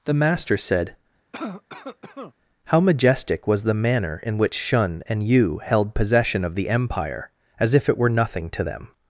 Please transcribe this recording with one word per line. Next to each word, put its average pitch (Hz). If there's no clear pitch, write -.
The 151
Master 147
said, 90
'How 160
majestic 131
was 104
the 107
manner 107
in 107
which 107
Shun 87
and 107
Yu 107
held 107
possession 110
of 85
the 95
empire, 98
as 113
if 143
it 110
were 120
nothing 107
to -
them!' -